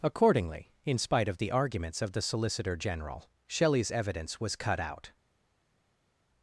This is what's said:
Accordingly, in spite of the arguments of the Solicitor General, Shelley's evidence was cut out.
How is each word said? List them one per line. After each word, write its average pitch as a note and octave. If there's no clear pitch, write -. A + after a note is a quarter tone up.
Accordingly, B2
in C3+
spite A2+
of F2+
the G#2
arguments A2
of G2+
the G#2+
Solicitor G#2+
General, E2
Shelley's C#3+
evidence G2
was G#2+
cut F#2
out. D#2